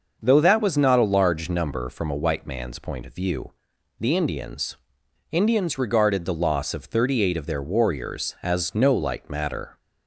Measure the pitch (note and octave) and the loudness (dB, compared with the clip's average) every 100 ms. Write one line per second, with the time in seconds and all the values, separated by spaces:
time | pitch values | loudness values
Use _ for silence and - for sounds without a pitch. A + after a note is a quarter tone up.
0 | _ _ A2 C#3+ D#3+ A3 G#3 D3 C#3 B2+ | _ _ 4 6 6 4 2 2 4 4
1 | G#2+ G2 F#2 D#2+ D#2 F2 D#2 B1 B1 - | 4 4 2 0 -2 0 0 -2 -6 -4
2 | D#2+ C#2+ D#2+ D#2+ - C2 B1 - - C2+ | -4 0 0 -2 -6 -8 -8 -10 -8 -8
3 | B1 - F#2 C#2+ A1+ _ _ _ _ _ | -10 -6 -2 -2 -6 _ _ _ _ _
4 | A2+ F3 D3 D2 A1+ A#1 - - _ _ | -2 0 -2 -4 -8 -8 -10 -10 _ _
5 | _ _ _ E3 G#3+ A3+ F3 - A#2 A2+ | _ _ _ -2 0 0 -2 -2 0 2
6 | G#2+ G2 F2 E2 E2 D2 - E2 - A2+ | 4 2 -2 0 0 0 -2 -6 -2 0
7 | B2+ C3 G2 D#2+ D2+ D2 C#2+ G#2 A2 C#2+ | 2 2 0 0 -2 -4 -2 0 2 0
8 | A1 G1+ - - F#2 F2+ E2+ G#2 C3+ A2+ | -6 -6 -8 -6 -2 -2 0 2 2 2
9 | C#2+ A#1+ - D2 D2 A#1 G#1+ _ _ _ | 0 -4 -6 -4 -4 -6 -10 _ _ _